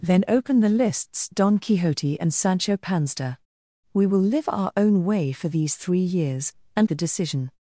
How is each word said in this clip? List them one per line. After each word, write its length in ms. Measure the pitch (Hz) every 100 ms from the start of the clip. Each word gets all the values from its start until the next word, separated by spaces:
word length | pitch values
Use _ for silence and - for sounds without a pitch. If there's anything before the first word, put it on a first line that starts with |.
"Then 220 | 175 185 -
open 340 | 240 - 254
the 80 | 214
lists 600 | 220 247 - - - -
Don 320 | - 202 208
Quixote 580 | - 196 175 143 143 147
and 160 | 165
Sancho 420 | - 190 185 - 196
Panza. 600 | - 180 143 - 131 127 _ _ _ _ _
We 100 | 196
will 160 | 196 196
live 280 | 196 285 320
our 240 | 208 190 -
own 280 | 208 202
way 260 | 175 214 139
for 160 | 131 165
these 300 | 160 151 -
three 300 | - 180 180
years, 460 | 180 147 131 147 - -
and 140 | - 214
the 80 |
decision." 560 | 151 165 - 165 139 127 _ _